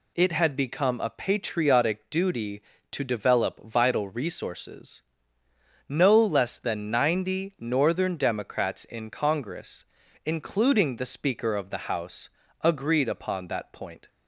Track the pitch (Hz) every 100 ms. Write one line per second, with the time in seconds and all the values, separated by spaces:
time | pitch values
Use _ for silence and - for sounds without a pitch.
0 | _ - 180 165 165 135 131 - 135 123
1 | 110 - - 202 - - 151 123 117 104
2 | _ 160 185 131 104 101 _ _ _ -
3 | 127 117 127 123 101 - 110 120 127 117
4 | 101 107 156 - 95 85 - - - -
5 | _ _ _ _ _ _ _ _ - 147
6 | 185 220 220 147 123 - 123 107 104 117
7 | 147 180 180 190 196 _ 117 127 151 165
8 | 185 160 131 107 101 - 98 - - 113
9 | 110 - 147 156 110 90 - - - _
10 | _ _ - 160 - 190 254 226 151 117
11 | 127 - 139 120 117 104 95 98 - 90
12 | 87 - - _ _ _ 165 147 143 160
13 | 117 101 - 95 90 92 - - 92 85
14 | - _